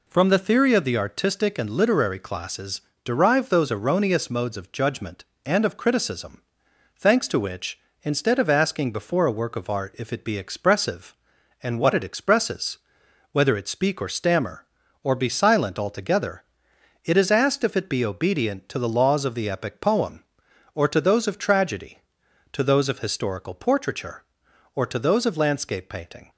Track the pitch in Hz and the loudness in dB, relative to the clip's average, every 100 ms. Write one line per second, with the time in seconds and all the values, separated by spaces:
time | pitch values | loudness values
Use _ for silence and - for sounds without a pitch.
0 | _ 175 190 190 190 233 269 214 131 117 | _ 2 4 4 4 4 4 4 2 0
1 | 101 - 196 - 208 196 107 117 220 185 | -2 -2 -4 0 -2 -2 -4 0 2 2
2 | 107 95 - 87 85 - 98 98 _ _ | 0 -2 -8 -8 -8 -10 -10 -12 _ _
3 | - 120 190 262 - 175 143 107 117 180 | -6 2 4 4 2 0 2 -2 0 0
4 | 202 175 - 120 123 107 87 - 139 131 | 2 0 -2 -4 -4 -6 -12 -2 -2 -2
5 | 92 80 - _ 135 185 214 - 233 240 | -12 -12 -20 _ -2 0 0 0 0 0
6 | - 90 - - _ _ _ _ _ _ | -4 -8 -12 -18 _ _ _ _ _ _
7 | 190 247 - 139 98 92 - - _ _ | 4 4 2 -2 -2 -6 -10 -12 _ _
8 | 151 147 226 240 185 143 156 - 131 104 | -6 -2 0 2 4 4 2 0 -4 -4
9 | - 175 160 107 117 107 95 101 98 - | -2 0 0 0 -4 -6 -4 -4 -4 -10
10 | 117 120 - 101 - - 180 202 - 87 | -8 -6 -4 -6 -8 0 2 2 0 -8
11 | - _ _ _ _ _ 123 117 135 180 | -16 _ _ _ _ _ -6 2 2 2
12 | 92 - - 220 - - - - _ _ | -4 -8 0 2 0 -6 -10 -12 _ _
13 | _ _ _ 147 139 104 98 - 190 190 | _ _ _ 2 2 2 -4 -4 -4 -2
14 | 92 - 170 170 104 80 _ _ _ _ | -8 -2 2 2 0 -10 _ _ _ _
15 | 139 127 123 - 202 220 107 90 104 - | -2 0 -2 2 4 4 0 -4 -6 -6
16 | 95 190 104 - _ _ _ _ _ _ | -2 -2 -2 -10 _ _ _ _ _ _
17 | - 175 190 214 269 - 233 190 - 127 | 0 2 4 2 2 0 -2 -2 -2 -2
18 | 113 95 180 175 107 98 - 139 120 113 | -2 0 -2 0 -2 -4 -8 -4 -2 2
19 | 131 147 135 117 104 95 101 _ 208 214 | 2 2 -2 -4 -4 -4 -8 _ 0 0
20 | 95 78 _ _ _ _ _ 156 143 160 | -2 -8 _ _ _ _ _ -2 0 2
21 | 160 226 220 - - 196 175 101 78 - | 2 2 0 -4 0 2 2 -6 -12 -20
22 | _ _ _ _ _ - 131 139 139 123 | _ _ _ _ _ -2 2 2 2 -4
23 | 110 - 104 95 - - - 269 196 - | -6 -4 -4 -6 -10 -6 0 0 -2 -8
24 | 82 - _ _ _ _ _ - 120 127 | -12 -16 _ _ _ _ _ -4 -2 0
25 | 135 220 233 156 151 143 - 95 - 95 | 0 2 0 0 0 0 -4 -6 -6 -12
26 | 85 - - | -12 -20 -20